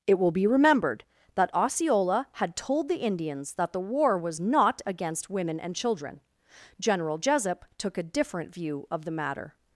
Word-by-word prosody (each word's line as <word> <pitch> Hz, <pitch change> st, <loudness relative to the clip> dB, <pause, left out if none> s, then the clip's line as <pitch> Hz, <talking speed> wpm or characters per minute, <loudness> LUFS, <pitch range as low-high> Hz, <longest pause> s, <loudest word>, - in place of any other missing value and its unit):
It 195 Hz, -2 st, +6 dB
will 180 Hz, -2 st, +4 dB
be 190 Hz, +4 st, +3 dB
remembered 275 Hz, +3 st, +5 dB, 0.3 s
that -, -, +2 dB
Osceola 230 Hz, -, +2 dB
had 190 Hz, -5 st, -3 dB
told 285 Hz, +3 st, -1 dB
the 360 Hz, -, +1 dB
Indians 160 Hz, -, -4 dB
that 175 Hz, -2 st, -2 dB
the 185 Hz, -, -4 dB
war 245 Hz, +4 st, +2 dB
was 170 Hz, -2 st, -5 dB
not 255 Hz, -, +4 dB
against 170 Hz, -4 st, -4 dB
women 175 Hz, -5 st, -3 dB
and 175 Hz, +1 st, -8 dB
children. 235 Hz, 0 st, -3 dB, 0.6 s
General 165 Hz, -8 st, 0 dB
Jesup 190 Hz, -, +1 dB
took 200 Hz, -2 st, -5 dB
a 180 Hz, -, -2 dB
different 175 Hz, -, -3 dB
view 150 Hz, -5 st, -7 dB
of 165 Hz, -2 st, -5 dB
the 170 Hz, -, -6 dB
matter. 150 Hz, -3 st, -5 dB
185 Hz, 170 wpm, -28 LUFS, 165-235 Hz, 0.6 s, It